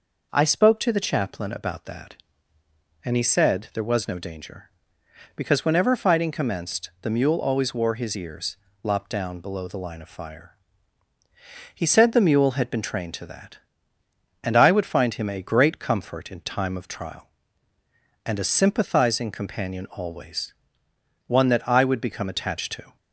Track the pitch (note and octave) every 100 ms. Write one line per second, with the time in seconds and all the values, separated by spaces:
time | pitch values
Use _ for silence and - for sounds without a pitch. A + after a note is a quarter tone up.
0 | _ _ _ - D3+ - G#3+ A3 - G#3
1 | - B2+ G2 - G2+ G2+ G2 E2 - E2+
2 | - - _ _ _ _ _ _ _ _
3 | B2 A#2+ A#2+ - D3+ G2+ - - G#2+ A#2+
4 | - F2+ F2 D#2+ - - - _ _ _
5 | _ - - - C#3+ C#3+ D#3+ E3 G#3+ B3+
6 | G3 E3 E3 D3+ C3 F#2 F2 - - _
7 | A2+ A2+ C#3 E3 C3+ C3+ C3 A#2+ A2+ A2
8 | A#2 G#2 E2+ D#2 - - _ _ G#2+ G2+
9 | _ G#2 F#2 F2+ G2 F#2+ F#2 G2 F2+ E2
10 | D#2+ - D#2+ D#2 - _ _ _ _ _
11 | _ _ _ _ - - - _ D#3+ -
12 | A#3 A#3 F#3 C#3+ C#3 B2+ B2 A#2 - G2+
13 | E2+ - E2+ D2 - - _ _ _ _
14 | _ _ _ _ A2+ A2+ C#3+ G3+ - D3
15 | B2 - G#2 G2 F#2+ A#2 D3 - - A2
16 | - E2+ - F2+ - - F#2+ F#2 - -
17 | E2 - _ _ _ _ _ _ _ _
18 | _ _ - G2+ F#2+ - G3+ G#3+ G3 D#3+
19 | B2 - A#2 - G2+ - F#2 F#2 F#2+ -
20 | F2 E2 D#2+ - - _ _ _ _ _
21 | _ _ _ B2 C3 A#2+ - B2 C3 B2+
22 | A#2 - G2 - - E2 - - - _
23 | _